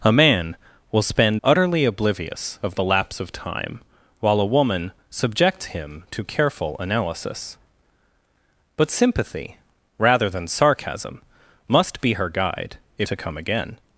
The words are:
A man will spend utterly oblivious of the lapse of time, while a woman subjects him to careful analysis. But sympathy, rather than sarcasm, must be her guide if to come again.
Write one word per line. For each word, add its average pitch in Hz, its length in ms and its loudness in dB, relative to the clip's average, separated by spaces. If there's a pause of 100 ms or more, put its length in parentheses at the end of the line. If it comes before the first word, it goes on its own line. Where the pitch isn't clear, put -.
A 110 80 4
man 110 440 4 (360)
will 107 120 4
spend 107 420 2
utterly 170 400 4
oblivious 104 760 -2
of 90 140 -4
the - 80 0
lapse 95 380 0
of 87 100 -6
time, - 500 -8 (380)
while 107 220 4
a 101 100 2
woman 104 400 0 (180)
subjects 147 580 0
him 76 440 -10
to 104 140 -8
careful 139 560 -2
analysis. 90 760 -4 (1160)
But 156 160 2
sympathy, - 680 0 (400)
rather 113 320 2
than 90 160 -6
sarcasm, - 760 0 (460)
must 160 340 2
be 117 120 2
her 98 160 -2
guide 82 480 -4 (200)
if 104 120 -2
to 101 140 -2
come 80 200 -8
again. 95 420 -4 (200)